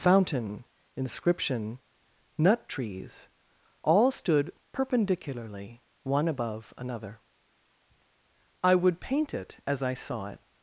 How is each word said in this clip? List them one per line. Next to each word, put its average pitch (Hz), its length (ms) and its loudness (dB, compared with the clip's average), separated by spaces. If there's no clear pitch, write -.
Fountain, 127 640 2
inscription, 123 800 -2
nut 185 320 2
trees, - 640 -8
all 208 260 4
stood 156 460 0
perpendicularly, 120 1080 -4
one 143 240 2
above 117 480 -4
another: 110 420 -8
I 185 140 6
would 175 240 2
paint 285 340 -2
it 95 320 -8
as 139 160 -2
I 131 120 -2
saw 110 320 -6
it. 104 120 -10